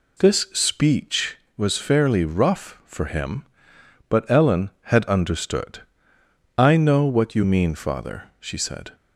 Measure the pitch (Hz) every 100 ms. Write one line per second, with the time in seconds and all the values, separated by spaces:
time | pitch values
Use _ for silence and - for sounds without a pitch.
0 | _ _ 190 208 - - - - 147 123
1 | - - - - _ - 104 - - 143
2 | 143 107 80 85 143 190 - - _ -
3 | 76 82 69 117 - _ _ - - _
4 | _ 110 - 131 156 90 101 _ - 117
5 | 104 98 87 85 - 65 - - - _
6 | _ _ _ _ _ - 131 160 151 143
7 | 143 117 113 110 98 95 87 73 - 67
8 | 57 73 - _ - - - 50 - _
9 | _